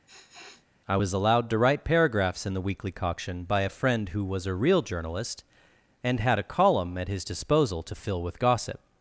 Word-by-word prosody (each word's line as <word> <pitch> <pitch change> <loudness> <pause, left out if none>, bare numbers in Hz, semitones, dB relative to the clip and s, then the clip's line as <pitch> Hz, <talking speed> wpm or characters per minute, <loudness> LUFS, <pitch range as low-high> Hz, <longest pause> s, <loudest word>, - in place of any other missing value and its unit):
I 95 +1 +1
was 100 -1 0
allowed 115 +4 +3
to 110 -1 +1
write 130 +4 +4
paragraphs 105 - +2
in 100 -2 -4
the 95 - -3
Weekly 95 0 -5
Coction 90 +1 -6
by 100 +1 +1
a 95 - 0
friend 115 -7 0
who 105 +1 -3
was 95 0 -5
a 95 - -2
real 170 - +4
journalist, 85 - -6 0.6
and 125 -1 0
had 120 -2 +3
a - - -4
column 95 - +2
at 90 +1 -5
his 100 -3 -4
disposal 95 - +1
to - - -10
fill 90 -4 -5
with 85 0 -8
gossip. 125 - +1
100 Hz, 195 wpm, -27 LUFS, 90-125 Hz, 0.6 s, write